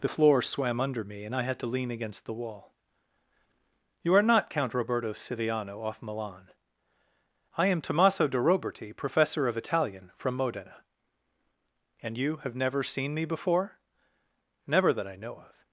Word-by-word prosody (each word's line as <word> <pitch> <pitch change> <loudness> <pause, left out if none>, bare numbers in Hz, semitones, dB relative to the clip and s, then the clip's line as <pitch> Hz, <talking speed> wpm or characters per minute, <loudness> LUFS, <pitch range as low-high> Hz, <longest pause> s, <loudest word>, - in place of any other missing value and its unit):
The - - 0
floor 150 -4 +6
swam 125 -1 0
under 130 -5 -2
me 105 0 -11
and 115 +5 -7
I 130 - 0
had 130 0 -3
to - - -4
lean 125 +1 -2
against 115 -4 -5
the - - -6
wall. 110 -3 -9 1.3
"You 175 +2 +3
are 200 - +9
not 225 -1 +5
Count 140 -7 -1
Roberto 120 -2 -1
Siviano 110 -3 -4
off 110 0 -6
Milan?" 105 -4 -8 1.1
"I 170 +3 +4
am 180 -4 +2
Tommaso 185 0 +4
de 130 - -1
Roberti, 160 - 0
professor 145 0 +2
of 115 - -3
Italian, 110 - -2
from 130 -1 -3
Modena." 120 -7 -5 1.2
"And 115 0 -7
you 145 +5 -1
have 135 -5 -7
never 130 +1 0
seen 140 +2 -1
me 160 +1 -1
before?" 175 +4 -1 0.9
"Never - - +5
that 100 - -5
I 95 -1 -11
know 115 +4 -10
of." - - -24
125 Hz, 165 wpm, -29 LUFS, 110-150 Hz, 1.3 s, are